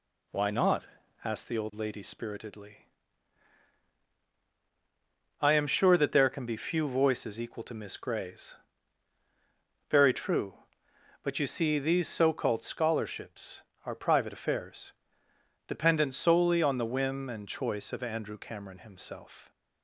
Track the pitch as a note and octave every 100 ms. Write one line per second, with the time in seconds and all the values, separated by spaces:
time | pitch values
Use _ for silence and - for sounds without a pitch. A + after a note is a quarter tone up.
0 | _ _ _ G2 G2+ G#2 F3+ A#2+ - -
1 | _ _ A2+ A2 - A#2 G#2+ G#2+ G#2+ G#2
2 | G2 - A2 G#2 G#2+ G2+ G#2 G#2+ _ _
3 | _ _ _ _ _ _ _ _ _ _
4 | _ _ _ _ _ _ _ _ _ _
5 | _ _ _ _ C#3+ D3+ D3 - F#3+ F3
6 | D3 C#3+ C3+ - A#2+ A2+ - D#3+ D3+ B2+
7 | C3+ B2 A2 G#2 A#2 - - A2+ G2+ -
8 | - A2 F#2 - - - _ _ _ _
9 | _ _ _ _ _ _ _ _ _ D3
10 | C#3 B2+ - D#3+ G2+ - _ _ _ _
11 | _ _ C#3+ - C#3 - D#3+ D3+ C#3 F3+
12 | E3 - D#3+ D#3 C#3 A2+ - - D#3+ D#3
13 | G#2+ - F#2 - - - _ _ - A2+
14 | - D3 A2 G2+ - B2 F#2 - - _
15 | _ _ _ _ _ _ - B2+ D#3+ D#3+
16 | C#3 - - E3+ F3 E3+ D3+ B2+ A#2 C3
17 | C3+ C3+ C3+ A2 G2+ - B2+ G#2 - A#2+
18 | A#2+ A2 G#2 G#2+ - A2 G2+ F#2 A2 F#2+
19 | - F#2 - - - _ _ _